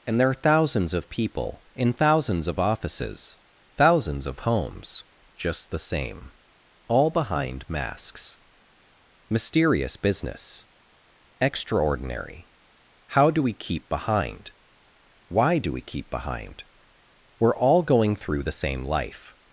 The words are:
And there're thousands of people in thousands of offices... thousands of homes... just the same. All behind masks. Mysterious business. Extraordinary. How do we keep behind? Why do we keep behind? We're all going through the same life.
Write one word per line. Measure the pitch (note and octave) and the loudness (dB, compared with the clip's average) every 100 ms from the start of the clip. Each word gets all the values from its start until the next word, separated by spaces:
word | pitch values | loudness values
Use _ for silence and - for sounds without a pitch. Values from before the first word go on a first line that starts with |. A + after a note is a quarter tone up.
| - | 0
And | A#2 | 2
there're | C3 | 2
thousands | C3 D#3 D#3 D#3 A2+ F2 | 2 2 4 4 2 2
of | F2 - | -2 -4
people | - A2 - A1+ - - | -4 -4 -2 -6 -8 -16
in | - B2 | -2 -2
thousands | A#2+ D3+ D#3 D3 F2+ E2 | 2 2 2 2 0 -2
of | E2 | 0
offices... | F#2+ A2 E2+ - A1 - - - _ _ _ - | 0 0 -2 -2 -2 -4 -6 -8 _ _ _ 4
thousands | D3+ E3+ - C#2+ | 4 4 0 -4
of | C2+ - | -6 -4
homes... | A#2+ A2+ C#2 - - - - _ _ | 0 0 -2 -4 -4 -4 -8 _ _
just | - E2+ D#2 - | -6 -2 -2 -4
the | D#2+ | -2
same. | - D#2 C2 G2+ - - _ _ _ _ - | -2 -2 -4 -10 -18 -20 _ _ _ _ 0
All | A#2+ D#3 | 2 2
behind | D#3+ A2+ D2+ C2 C2 - | 0 -2 -4 -4 -8 -6
masks. | D#2 - - - - - - _ _ _ _ _ _ _ _ _ | -6 -4 -4 -4 -2 -6 -6 _ _ _ _ _ _ _ _ _
Mysterious | A2 - D#3+ D#3+ F#2 B1+ - | 0 2 4 4 2 0 0
business. | G2+ F#2+ C2 - - - - _ _ _ _ _ _ _ | 2 0 -4 -4 -2 -2 -6 _ _ _ _ _ _ _
Extraordinary. | C3 - - G#2 D2+ C2+ B1+ A#1+ - - - _ _ _ _ _ - | 0 0 0 2 2 0 -4 -8 -10 -16 -20 _ _ _ _ _ 0
How | C#3 D3 | 4 4
do | D#3 | 4
we | C3 | 0
keep | G#2+ - D#2+ - | -2 -6 -6 -4
behind? | D2+ - G#2+ B1 G1+ - _ _ _ _ _ _ _ _ | -4 0 0 0 -6 -16 _ _ _ _ _ _ _ _
Why | F#2 C3+ E3+ | 0 2 2
do | F#2 | -2
we | B1+ | -6
keep | - C#2+ - | -8 -10 -6
behind? | B1 C2+ A#1+ G1+ - - _ _ _ _ _ _ _ | -6 -6 -8 -10 -16 -20 _ _ _ _ _ _ _
We're | A#2 | 0
all | - B2+ F3 | 4 4 4
going | D#3 B2 G#2+ | 4 4 4
through | G#2 - D2 | 0 -2 -2
the | C#2 | 0
same | - C#2+ C2+ | 0 0 -4
life. | C2 D2+ B1 - - - _ | -2 -4 -4 -12 -20 -20 _